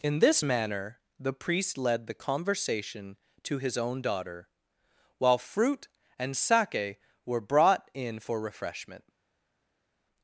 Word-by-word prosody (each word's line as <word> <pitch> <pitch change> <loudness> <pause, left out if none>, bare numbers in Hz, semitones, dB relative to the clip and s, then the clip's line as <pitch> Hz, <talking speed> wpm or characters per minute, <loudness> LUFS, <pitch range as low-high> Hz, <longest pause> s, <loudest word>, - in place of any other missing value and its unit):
In 150 0 +1
this 155 0 +7
manner 110 -6 -2 0.2
the 135 0 -2
priest 175 +7 -1
led 120 -3 0
the - - -7
conversation 125 - -3 0.3
to 145 - -3
his 130 -3 -2
own 120 +2 -2
daughter, 90 -6 -4 0.7
while 125 -1 +5
fruit 245 - -1 0.3
and 130 0 -3
sake 180 - +2 0.3
were 120 -1 -2
brought 150 - +5
in 120 -4 -6
for 115 0 -4
refreshment. 110 -1 -8
125 Hz, 125 wpm, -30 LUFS, 110-150 Hz, 0.7 s, this